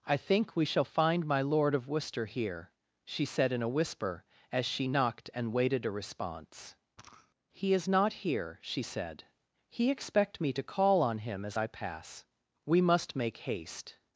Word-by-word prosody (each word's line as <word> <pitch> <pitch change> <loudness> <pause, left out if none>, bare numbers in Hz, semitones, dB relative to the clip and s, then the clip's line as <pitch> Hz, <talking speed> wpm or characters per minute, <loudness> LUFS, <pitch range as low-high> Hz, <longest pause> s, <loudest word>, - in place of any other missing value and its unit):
'I 145 -1 +4
think 200 +8 +1
we 160 -2 +3
shall 150 - +3
find 165 +1 +2
my 140 -2 +2
lord 145 +1 +3
of 130 -2 -2
Worcester 145 -6 -2
here,' 100 -6 -5 0.3
she 150 - -2
said 135 -2 +1
in 125 -1 -1
a 115 - 0
whisper, 155 +6 -2 0.3
as 125 0 +1
she 135 +1 -1
knocked 130 -3 0
and 120 -2 -3
waited 125 +1 +2
a - - +1
response. 100 -1 -9 0.8
'He 195 0 +1
is 190 -1 +1
not 195 +3 +4
here,' - - -3
she - - -3
said. - - -7 0.4
'He 240 +3 +1
expect 205 -8 0
me 140 -4 +1
to 135 - -3
call 195 +2 +4
on 115 -4 0
him 105 -3 -6
as 105 +1 -5
I 110 0 +1
pass. 95 -8 -10 0.4
We 170 +4 +5
must 175 -4 +3
make 115 -3 -2
haste.' 80 -5 -7
140 Hz, 180 wpm, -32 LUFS, 115-170 Hz, 0.8 s, We